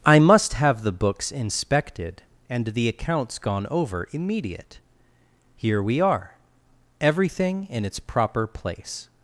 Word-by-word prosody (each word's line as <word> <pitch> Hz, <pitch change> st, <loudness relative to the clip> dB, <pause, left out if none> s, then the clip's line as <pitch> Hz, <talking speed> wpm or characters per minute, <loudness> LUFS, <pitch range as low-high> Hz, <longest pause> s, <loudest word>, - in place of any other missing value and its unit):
I 150 Hz, 0 st, +10 dB
must 210 Hz, +7 st, +8 dB
have 140 Hz, -6 st, +2 dB
the 105 Hz, -1 st, -1 dB
books 100 Hz, +2 st, -2 dB
inspected 110 Hz, -, -3 dB, 0.3 s
and 120 Hz, -2 st, -3 dB
the 115 Hz, +1 st, -1 dB
accounts 140 Hz, +2 st, -3 dB
gone 100 Hz, 0 st, -3 dB
over 145 Hz, -, -3 dB
immediate. 180 Hz, -, -6 dB, 0.8 s
Here 105 Hz, -2 st, 0 dB
we 115 Hz, -, 0 dB
are. 195 Hz, 0 st, +1 dB, 0.7 s
Everything 185 Hz, +4 st, +1 dB
in 115 Hz, -3 st, -4 dB
its 100 Hz, -, -6 dB
proper 110 Hz, -2 st, -1 dB
place. 110 Hz, -, -10 dB
120 Hz, 130 wpm, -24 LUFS, 105-165 Hz, 0.8 s, I